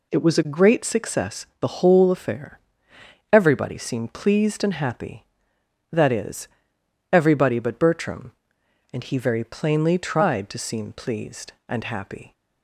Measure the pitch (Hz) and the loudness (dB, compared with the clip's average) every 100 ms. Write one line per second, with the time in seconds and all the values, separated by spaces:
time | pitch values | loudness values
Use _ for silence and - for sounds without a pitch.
0 | _ 180 165 165 151 147 196 240 - 226 | _ 0 2 2 -2 4 4 4 0 -4
1 | - - 92 - - _ 139 - 180 185 | -2 -4 -4 -10 -18 _ -6 2 6 6
2 | 185 185 - 110 147 - _ _ _ - | 6 2 -6 -8 -12 -20 _ _ _ -20
3 | - _ _ 214 165 120 104 - - 117 | -20 _ _ 6 6 2 -2 -8 -8 -8
4 | 117 - 208 208 214 - 208 156 139 - | -8 -4 0 2 0 -2 -4 -2 -6 -6
5 | - 110 _ _ _ _ _ _ _ 160 | -12 -14 _ _ _ _ _ _ _ 2
6 | 143 113 - - - _ _ _ _ _ | 2 2 -4 -12 -16 _ _ _ _ _
7 | _ 180 151 143 135 120 117 110 165 165 | _ 4 4 4 2 0 -4 0 0 0
8 | - 85 110 _ _ _ _ _ _ 131 | -6 -10 -14 _ _ _ _ _ _ -10
9 | - 135 127 113 113 - 156 151 160 180 | -6 -2 0 -2 -4 -4 -2 2 2 0
10 | - - 190 113 98 120 - 113 104 - | -2 0 2 0 -6 -10 -8 -8 -8 -10
11 | - 107 107 123 - _ - 117 - 110 | -6 -6 -8 -14 -20 _ -8 -8 -6 -10
12 | 101 - - _ _ _ | -10 -16 -18 _ _ _